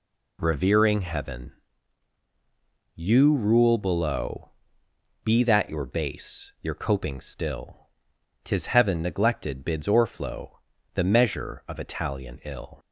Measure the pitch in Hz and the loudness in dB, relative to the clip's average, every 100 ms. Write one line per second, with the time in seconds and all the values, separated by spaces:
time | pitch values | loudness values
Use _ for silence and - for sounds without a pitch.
0 | _ _ _ _ 82 73 92 104 107 104 | _ _ _ _ -2 2 4 4 4 2
1 | 90 80 73 62 64 _ _ _ _ _ | -2 -4 -6 -10 -12 _ _ _ _ _
2 | _ _ _ _ _ _ _ _ _ - | _ _ _ _ _ _ _ _ _ -8
3 | 85 120 147 147 104 117 120 117 98 85 | 2 4 4 4 4 4 4 2 0 0
4 | 80 65 60 - - _ _ _ _ _ | 0 -2 -4 -8 -14 _ _ _ _ _
5 | _ _ - 117 117 104 - 76 65 82 | _ _ 0 2 4 2 0 -6 -4 -2
6 | 76 71 - - - _ 82 73 - 101 | -4 -4 -4 -4 -6 _ -6 -4 0 0
7 | 78 67 - - 78 62 60 - _ _ | 0 -4 -6 -4 -4 -4 -10 -18 _ _
8 | _ _ _ _ - 95 - 123 107 85 | _ _ _ _ -4 -2 2 2 4 0
9 | 85 82 110 - 78 67 69 80 87 113 | -2 0 0 0 -8 -6 -4 -2 2 2
10 | 117 - 67 57 - _ _ _ _ - | 2 -2 -6 -6 -10 _ _ _ _ -2
11 | 90 113 123 - 55 60 - 76 - - | 2 4 4 0 -8 -10 -10 -10 -8 -6
12 | 76 69 62 58 76 64 55 - _ | -6 -6 -10 -12 -10 -10 -12 -18 _